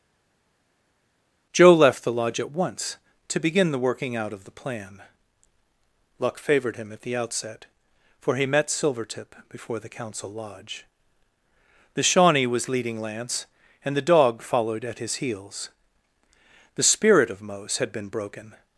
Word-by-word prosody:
Joe 175 +1 +10
left 150 -7 +5
the 120 - -2
lodge 115 -1 -3
at - - -5
once 180 +2 -4 0.3
to 180 - -2
begin 170 +1 +2
the 135 - -3
working 125 0 -3
out 110 -1 -6
of 95 -2 -15
the - - -20
plan. 100 -7 -11 1.2
Luck - - -3
favored 140 -5 0
him 110 -2 -13
at 110 - -18
the 125 0 -6
outset, 115 -2 -6 0.5
for - - -2
he 135 +1 0
met 150 +2 +1
Silvertip 135 -7 -4
before - - -10
the - - -17
council 110 -4 -11
lodge. 105 -3 -13 1.1
The 140 - -2
Shawnee 165 -6 +6
was 120 +1 -3
leading 120 -3 -4
Lance, 110 +2 -6 0.4
and 140 +1 -4
the - - +2
dog 135 -7 +4
followed 110 +1 -3
at 115 -3 -10
his 115 -3 -4
heels. 100 0 -7 1.1
The - - -4
spirit - - +6
of 95 - -12
Mose 100 -1 -6
had - - -3
been 105 -3 -10
broken. 105 +2 -10
120 Hz, 150 wpm, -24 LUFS, 110-140 Hz, 1.2 s, Joe